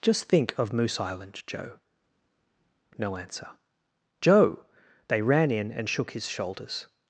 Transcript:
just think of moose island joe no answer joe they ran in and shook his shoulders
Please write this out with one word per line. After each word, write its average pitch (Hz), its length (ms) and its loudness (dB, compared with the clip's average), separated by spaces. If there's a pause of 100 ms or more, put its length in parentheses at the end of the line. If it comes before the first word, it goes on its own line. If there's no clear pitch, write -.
just - 240 2
think 160 320 2
of 110 160 -2
moose 117 260 0
island 95 460 -8
joe - 340 -12 (1200)
no 98 180 -4
answer - 320 -14 (720)
joe 180 460 6 (420)
they 110 140 0
ran 143 280 4
in 107 220 -2
and 113 180 -6
shook - 240 -4
his - 160 -10
shoulders - 600 -8 (220)